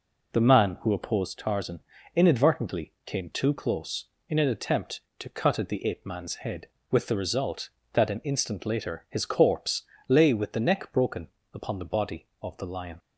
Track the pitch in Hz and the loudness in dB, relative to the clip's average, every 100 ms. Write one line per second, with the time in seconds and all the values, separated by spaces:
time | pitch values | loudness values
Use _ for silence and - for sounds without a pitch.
0 | _ _ _ 117 117 127 101 87 110 101 | _ _ _ 2 6 6 6 0 0 0
1 | - 107 92 - - 101 92 87 _ - | 0 -2 -2 -4 -4 -4 -4 -10 _ -20
2 | - - 180 123 143 156 110 87 78 _ | -4 4 4 6 4 2 -4 -4 -8 _
3 | - 101 90 - 135 147 127 90 - - | -6 -6 -6 -2 0 0 -2 -4 -4 -12
4 | - _ _ 156 143 110 - 139 - - | -12 _ _ 0 0 -2 -2 -2 -2 -14
5 | _ _ - - 147 - 101 107 110 90 | _ _ -14 -2 0 0 -4 -4 -4 -4
6 | 98 90 87 - 117 85 - _ _ 127 | -8 -10 -10 -8 -8 -8 -12 _ _ 0
7 | - 104 92 123 120 82 - _ _ - | 2 -2 0 -2 -4 -6 -12 _ _ 0
8 | 107 104 147 143 - 95 107 113 - 85 | 2 0 -4 -4 -4 -4 -4 -4 -4 -10
9 | _ - - - 131 85 - - _ _ | _ -6 -4 4 4 4 -4 -8 _ _
10 | - 135 160 110 104 110 120 196 - 127 | 2 4 6 4 -2 -2 0 -2 -2 0
11 | 127 - 85 _ _ 98 - 98 85 110 | 0 -2 -12 _ _ -10 -8 -6 -2 -2
12 | 104 85 _ _ - - 92 92 90 82 | -2 -6 _ _ -12 -8 -8 -8 -10 -14
13 | _ | _